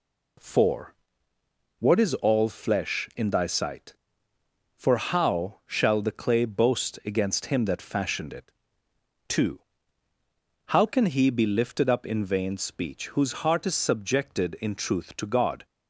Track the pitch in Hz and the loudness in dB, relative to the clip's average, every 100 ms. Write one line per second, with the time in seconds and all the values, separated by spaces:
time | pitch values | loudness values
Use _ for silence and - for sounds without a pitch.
0 | _ _ _ _ - - 98 64 - _ | _ _ _ _ -2 2 4 2 -10 _
1 | _ _ _ _ _ _ _ _ 117 180 | _ _ _ _ _ _ _ _ 2 4
2 | 202 131 107 110 110 - - 101 82 - | 2 2 2 2 0 -2 -2 -2 -2 -6
3 | - - 107 95 87 - 76 69 - _ | -8 -4 -2 0 -2 -2 -4 -8 -18 _
4 | _ _ _ _ _ _ _ _ - 117 | _ _ _ _ _ _ _ _ 0 2
5 | - 180 151 90 92 - _ - 117 107 | 2 0 2 0 -2 -8 _ 0 2 2
6 | 104 - - 117 117 101 120 120 - - | 0 -4 0 2 0 2 2 2 -4 -8
7 | - 107 101 - - 135 104 90 - 101 | -4 0 0 -2 -2 0 0 -2 -2 -4
8 | 95 - 76 - _ _ _ _ _ _ | -4 -6 -8 -12 _ _ _ _ _ _
9 | _ _ _ - 107 - _ _ _ _ | _ _ _ 0 0 -2 _ _ _ _
10 | _ _ _ _ _ _ - 165 220 269 | _ _ _ _ _ _ 0 2 2 2
11 | 202 135 131 117 107 101 120 - 131 120 | 0 2 2 2 0 0 -2 0 2 2
12 | - 110 95 95 95 98 - - 82 67 | 0 -4 0 0 0 -4 -8 -6 -8 -8
13 | - - 135 - 156 170 190 - - 117 | -6 -2 -2 0 0 0 -2 -2 -2 -2
14 | 98 131 139 - 87 - 107 101 - 92 | 0 -2 -2 -2 -2 -2 -6 -6 -2 -2
15 | - - 104 123 104 65 - _ | -4 -12 -2 0 0 -4 -14 _